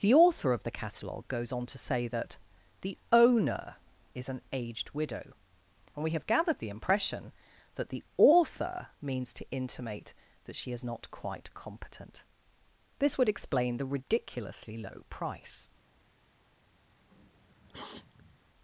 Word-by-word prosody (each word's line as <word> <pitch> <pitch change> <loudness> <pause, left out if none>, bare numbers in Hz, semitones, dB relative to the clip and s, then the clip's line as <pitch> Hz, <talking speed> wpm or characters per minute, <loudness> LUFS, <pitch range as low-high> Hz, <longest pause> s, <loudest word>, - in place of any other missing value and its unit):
The 205 +4 +6
author 325 - +8
of 120 - 0
the - - -4
catalogue - - -6
goes 120 -2 -2
on 125 -1 -3
to 130 - -5
say 125 -2 +3
that 115 0 -4 0.4
"the 190 0 -5
owner 235 -2 +6 0.4
is 125 +1 -5
an 130 -1 -5
aged 120 -3 -4
widow," 150 -2 -4 0.6
and 150 - -5
we 160 - +1
have 160 -1 -2
gathered 320 +8 +3
the 110 - -6
impression 190 - +1 0.4
that - - -4
the - - -6
author 355 +3 +6
means 130 -3 -3
to - - -8
intimate 125 -4 -4 0.3
that - - -11
she 125 - -1
is 120 0 -2
not 120 -2 -7
quite - - -8
competent. - - -12 0.7
This 285 -1 +3
would 250 -4 +5
explain 125 -11 +2
the 140 - -3
ridiculously 130 - -3
low 115 - -10
price. - - -4
135 Hz, 130 wpm, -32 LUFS, -, 0.7 s, author